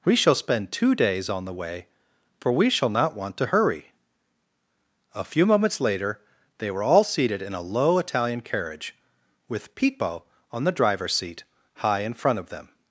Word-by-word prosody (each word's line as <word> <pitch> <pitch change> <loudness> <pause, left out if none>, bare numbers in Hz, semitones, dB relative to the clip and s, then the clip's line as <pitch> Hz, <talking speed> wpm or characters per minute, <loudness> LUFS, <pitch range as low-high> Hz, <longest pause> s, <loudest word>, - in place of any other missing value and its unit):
We - - +5
shall 230 - +6
spend 110 -5 -2
two 255 +3 +3
days 95 - +1
on 95 -3 -4
the 95 - -9
way, 90 0 -9 0.5
for 125 - 0
we 195 - +4
shall 245 - +2
not 110 +1 +1
want 100 -1 -8
to - - 0
hurry." - - +1 1.2
A - - -6
few 165 +3 +2
moments 215 0 +3
later 100 +1 -2 0.4
they 105 -2 -5
were 100 +1 -4
all 190 - +7
seated 125 - -1
in 95 0 -8
a 90 - -6
low 125 - +2
Italian 120 -8 -2
carriage, - - -6 0.5
with - - -8
Pippo 270 0 -1 0.3
on - - -5
the 185 - +3
driver's 105 - +1
seat, 85 -3 -4 0.3
high 105 -2 0
in 110 +3 -5
front 115 - 0
of - - -13
them. - - -14
110 Hz, 180 wpm, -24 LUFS, -, 1.2 s, all